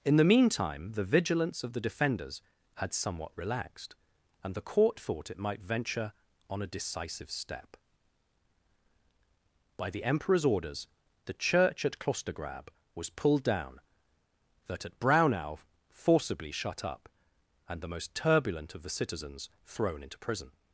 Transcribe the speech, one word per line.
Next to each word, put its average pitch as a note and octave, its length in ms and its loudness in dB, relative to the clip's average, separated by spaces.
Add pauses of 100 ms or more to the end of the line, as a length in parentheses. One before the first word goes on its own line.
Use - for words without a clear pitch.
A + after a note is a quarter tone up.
In C#3+ 120 6
the D#3 80 8
meantime, A2+ 680 4
the G#2+ 100 0
vigilance E3 600 2
of A#2+ 100 -8
the B2 80 -4
defenders G#2+ 600 0 (340)
had - 180 -4
somewhat E2 420 -4
relaxed, G#2 600 -6 (480)
and F#2+ 120 -6
the - 120 -6
court G#3+ 320 4
thought D#2 300 -6
it - 80 -10
might G#2 240 -4
venture A2+ 520 -4 (360)
on G2 120 -4
a F#2+ 120 -6
decisive - 560 -8
step. - 480 -10 (2000)
By F2+ 140 -4
the G2+ 120 -6
Emperor's D3+ 420 2
orders, E2 420 0 (380)
the - 80 -8
church - 520 2
at - 140 -2
Klostergrab C#2+ 680 -6 (260)
was E2 160 -8
pulled C#3+ 320 2
down; D#2 360 -2 (880)
that - 200 -8
at F#2+ 140 -12
Braunau A#2+ 600 2 (280)
forcibly F2 640 2
shut - 320 -6
up, D2+ 240 -8 (640)
and F2 100 -6
the E2+ 140 -6
most E2 220 -8
turbulent A#2 600 2
of D#2 80 -12
the D#2 140 -8
citizens D2 540 -6 (160)
thrown E2+ 360 -4
into C#2 160 -14
prison. E2 340 -6 (220)